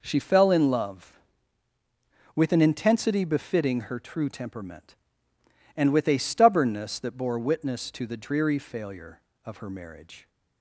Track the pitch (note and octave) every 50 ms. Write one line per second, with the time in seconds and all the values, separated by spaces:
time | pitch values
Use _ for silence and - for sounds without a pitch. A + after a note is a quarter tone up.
0 | _ - - C#3+ - - F#3+ F#3+ G3 F#3+ F3+ E3 D3+ C3+ B2+ A#2+ G#2+ G2+ F#2+ F#2
1 | - - _ _ _ _ _ _ _ _ _ _ _ _ _ _ _ _ _ _
2 | _ _ _ _ _ _ _ D3+ D#3+ D#3 F3+ E3 D#3 D#3 D3+ - - G#3+ A#3 A3
3 | - A3+ G3 G3+ F#3+ D#3 D#3 C#3+ - - - F3 D3+ C3+ B2 B2 G#2 - B2+ A#2+
4 | - - - E3 D3+ C3+ - - B2 A2+ - A#2 G2+ F2+ E2+ D#2+ _ _ _ _
5 | _ _ _ _ _ _ _ _ _ _ _ _ _ _ _ - C#3+ C#3 C#3 D#3
6 | - E3 C#3+ B2 - - - - A3+ A#3 G3 F3 C#3 A#2+ G#2 G#2 G#2+ G#2 - -
7 | - A#2+ A2+ B2+ C3 B2 A#2+ A#2 A#2 C3 D#3+ - - C#3 B2 A#2 - - - -
8 | C3 G#2+ A#2+ A2 G#2+ - C#3+ D3+ D#3 D#3 D3 C#3 - - - A2+ G#2+ G2+ G2 F2
9 | E2 E2 E2 _ _ _ _ _ _ A#2 G#2+ - A2+ G2+ G2 F#2 F2 E2 D#2+ D2
10 | D#2 E2+ - - _ _ _ _ _ _ _ _